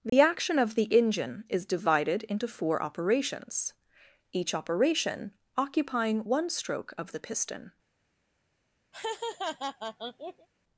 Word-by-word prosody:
The 250 +4 +7
action 330 +1 +4
of 240 -4 +3
the 225 -1 +3
engine 220 -2 +3
is 190 -2 -2
divided 165 +2 +2
into 220 +2 -3
four 160 -9 -1
operations, 190 - 0 0.6
each 175 -3 -1
operation 210 - +1 0.2
occupying 255 -6 0
one 270 +10 0
stroke 330 - -3
of - - -8
the - - -7
piston. - - -4
220 Hz, 100 wpm, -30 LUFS, 185-265 Hz, 0.6 s, The